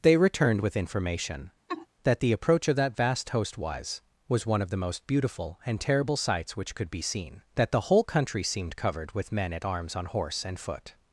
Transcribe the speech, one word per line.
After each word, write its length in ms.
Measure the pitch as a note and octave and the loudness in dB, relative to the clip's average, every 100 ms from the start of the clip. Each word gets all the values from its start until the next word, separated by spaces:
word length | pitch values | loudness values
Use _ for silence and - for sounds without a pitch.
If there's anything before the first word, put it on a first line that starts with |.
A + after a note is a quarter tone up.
They 140 | D#3+ E3 | 8 8
returned 440 | F#3+ - C3+ G#2 | 6 6 4 4
with 180 | G2+ G#2 | 2 0
information, 720 | F2 G#2 F2+ E2+ - C#2+ D#2 _ _ F4+ - _ | -2 -2 -2 -2 -4 -8 -12 _ _ -10 -10 _
that 160 | - A#2+ | 0 2
the 100 | B2 | 2
approach 380 | G#2+ - E3 - | 2 4 4 4
of 80 | C#3 | 0
that 180 | C#3 | 0
vast 360 | A2+ A#2+ B2+ - | 2 0 0 -2
host 280 | A#2 G2+ - | -2 -2 -4
was 420 | D#2 - - - _ _ - | -6 -6 -8 -12 _ _ -2
was 160 | B2 | 0
one 160 | A2+ G#2+ | 2 0
of 80 | F#2+ | 0
the 80 | F#2+ | -2
most 300 | F2+ - - | -2 -4 -2
beautiful 520 | C#3 C#3 - E2 D#2+ | 0 0 -4 -8 -8
and 160 | - A2 | -4 -2
terrible 340 | - C#3 C3+ | 2 2 2
sights 400 | C#3+ - F2+ E2 | -2 0 -2 -2
which 200 | - F#2 | -8 -8
could 160 | - F#2 | -6 -6
be 100 | F2 | -4
seen 400 | - G#2 E2 - _ | -6 -6 -8 -14 _
that 160 | - A#2 | 0 2
the 180 | A#2 - | 2 4
whole 160 | G3+ | 4
country 380 | - D#3+ C3 G#2 | 4 0 0 -2
seemed 340 | F2 G#2+ E2+ - | -4 -4 -6 -2
covered 360 | G#2 D#2+ D2+ | -2 -2 -6
with 200 | G2+ - | -6 -2
men 220 | G#2+ F#2 | -2 -2
at 100 | E2 | -4
arms 320 | G2 F2+ E2 F2+ | -4 -4 -6 -8
on 80 | |
horse 400 | F2 A2 D#2 - | -4 -4 -4 -6
and 140 | F#2 F#2 | -8 -8
foot. 360 | - D2 - - _ | -8 -8 -12 -20 _